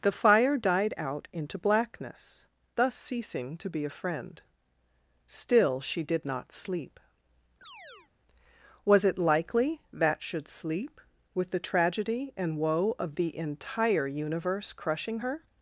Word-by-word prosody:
The 200 - +4
fire 230 +8 +6
died 200 -2 +2
out 145 -1 -5
into 165 +3 -6
blackness, 215 +5 -1 0.3
thus 245 +1 +3
ceasing 210 - -5
to 195 - -6
be 155 -4 -3
a - - -3
friend. 170 +2 -6 0.8
Still 130 - +3
she 165 +4 -3
did 165 +1 -1
not 135 -2 -5
sleep. 175 -8 -6 1.9
Was 205 0 +7
it 190 -2 +3
likely 210 - +2
that 160 -2 +2
should 155 -3 -6
sleep, 185 - -5 0.3
with 180 -1 -2
the 180 - 0
tragedy 215 +10 0
and 165 -5 -2
woe 160 +7 +1
of 155 -4 -5
the 170 -3 -1
entire 165 +3 0
universe 165 +7 -3
crushing 175 +9 -3
her? 255 +7 -4
180 Hz, 130 wpm, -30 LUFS, 155-225 Hz, 1.9 s, Was